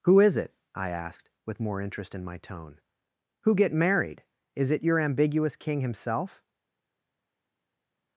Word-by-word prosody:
"Who 190 Hz, +2 st, +9 dB
is 205 Hz, -2 st, +7 dB
it," -, -, -4 dB, 0.2 s
I 95 Hz, -1 st, -4 dB
asked, 85 Hz, -1 st, -8 dB, 0.2 s
with 110 Hz, 0 st, -8 dB
more 105 Hz, -3 st, -3 dB
interest 100 Hz, 0 st, -8 dB
in 90 Hz, -, -8 dB
my 90 Hz, -1 st, -9 dB
tone, 80 Hz, -6 st, -14 dB, 0.6 s
"who 220 Hz, 0 st, +4 dB
get 195 Hz, -3 st, +4 dB
married? 165 Hz, -, +2 dB, 0.3 s
is 135 Hz, +1 st, 0 dB
it 155 Hz, -, 0 dB
your 165 Hz, 0 st, +4 dB
ambiguous 150 Hz, 0 st, +1 dB
king 150 Hz, -2 st, -3 dB
himself?" 120 Hz, -5 st, -4 dB
135 Hz, 145 wpm, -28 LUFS, 95-160 Hz, 0.6 s, Who